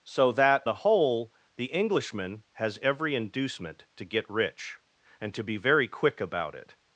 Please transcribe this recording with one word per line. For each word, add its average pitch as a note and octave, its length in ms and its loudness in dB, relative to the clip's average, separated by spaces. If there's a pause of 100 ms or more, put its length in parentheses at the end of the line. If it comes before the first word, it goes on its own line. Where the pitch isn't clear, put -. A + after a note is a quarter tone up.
So C3 280 2
that, C3+ 320 4
the A2+ 100 0
whole, C3 580 2 (240)
the B2 100 -4
Englishman B2 760 -2 (100)
has G#2+ 280 -4
every C#3 340 0
inducement A2 720 -6 (100)
to G#2+ 80 -14
get G#2+ 260 -2
rich - 480 -4 (420)
and G#2+ 140 -6
to A2+ 100 -6
be G#2+ 140 -4
very C3 300 2
quick - 320 0
about E2+ 360 -4
it. - 200 -18 (200)